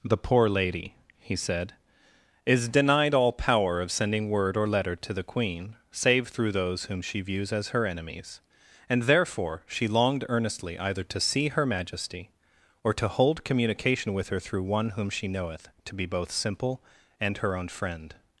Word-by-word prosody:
"The 115 Hz, -3 st, +2 dB
poor 120 Hz, -2 st, +4 dB
lady," 95 Hz, -1 st, -1 dB, 0.2 s
he -, -, -5 dB
said, 90 Hz, +1 st, -3 dB, 0.7 s
"is 125 Hz, -2 st, +4 dB
denied 140 Hz, +3 st, +5 dB
all 125 Hz, -3 st, +6 dB
power 105 Hz, -8 st, +2 dB
of 90 Hz, 0 st, -4 dB
sending 105 Hz, +1 st, 0 dB
word 100 Hz, -1 st, +1 dB
or 105 Hz, 0 st, +2 dB
letter 95 Hz, -4 st, 0 dB
to 90 Hz, +5 st, -8 dB
the 95 Hz, -2 st, -4 dB
Queen 100 Hz, -1 st, -4 dB, 0.2 s
save 125 Hz, -1 st, +4 dB
through 110 Hz, -3 st, -1 dB
those 90 Hz, -2 st, -1 dB
whom 95 Hz, -3 st, -6 dB
she 100 Hz, +1 st, -4 dB
views 100 Hz, +2 st, -4 dB
as 105 Hz, -1 st, -2 dB
her 120 Hz, -2 st, +1 dB
enemies, 85 Hz, -5 st, -8 dB, 0.5 s
and 125 Hz, -1 st, +2 dB
therefore 150 Hz, +7 st, +3 dB
she 115 Hz, -, -1 dB
longed 120 Hz, +5 st, +3 dB
earnestly 110 Hz, -8 st, -2 dB
either 95 Hz, 0 st, -3 dB
to 100 Hz, +1 st, -6 dB
see 140 Hz, +10 st, +3 dB
her 145 Hz, 0 st, +1 dB
Majesty, 90 Hz, -8 st, -5 dB, 0.5 s
or -, -, +2 dB
to -, -, 0 dB
hold 140 Hz, +5 st, +3 dB
communication 120 Hz, -3 st, +1 dB
with 95 Hz, 0 st, -3 dB
her 95 Hz, -, -2 dB
through 95 Hz, +2 st, -4 dB
one 105 Hz, +4 st, 0 dB
whom 105 Hz, -2 st, -5 dB
she 110 Hz, -1 st, -3 dB
knoweth 90 Hz, -4 st, -6 dB, 0.2 s
to -, -, -10 dB
be 95 Hz, -2 st, -4 dB
both 90 Hz, 0 st, -4 dB
simple 125 Hz, +5 st, -2 dB, 0.4 s
and 100 Hz, -1 st, -1 dB
her 95 Hz, -4 st, -1 dB
own 90 Hz, -1 st, -6 dB
friend." 85 Hz, -4 st, -8 dB
105 Hz, 180 wpm, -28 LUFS, 95-120 Hz, 0.7 s, all